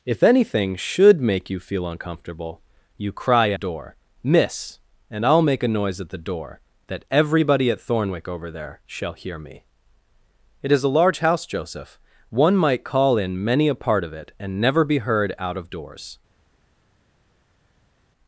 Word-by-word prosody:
If - - -3
anything 110 - +4
should 190 - +6
make 95 -6 -1
you 95 - -5
feel 90 0 -6
uncomfortable, 85 -1 -10 0.4
you 105 -1 -6
cry 115 -2 +2
door, 90 -6 -8 0.3
miss, - - +1 0.3
and 105 +2 -5
I'll 155 +5 +6
make 140 -5 +1
a 120 - 0
noise 100 -4 -2
at 95 -4 -10
the 95 - -10
door 85 -1 -9 0.3
that - - -9
everybody 150 -3 +3
at - - -2
Thornwick 100 -8 -3
over 85 -1 -9
there 80 -1 -12
shall - - -7
hear 90 -3 -11
me." 75 -4 -17 1.0
"It 140 - -3
is 140 -1 +3
a 140 +2 +2
large 175 0 +4
house, 165 +1 +1
Joseph: - - -10 0.3
one 150 - +3
might 150 -10 +1
call 135 -2 +2
in 95 -2 -4
many 130 +8 +2
a 145 - +1
part 110 -7 -1
of 80 - -13
it, 80 -1 -14
and 100 0 -7
never 135 +7 +3
be 150 -1 0
heard 110 -5 -1
out 90 -1 -6
of 90 -2 -10
doors. 80 -6 -13
105 Hz, 165 wpm, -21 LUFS, 90-140 Hz, 1.0 s, should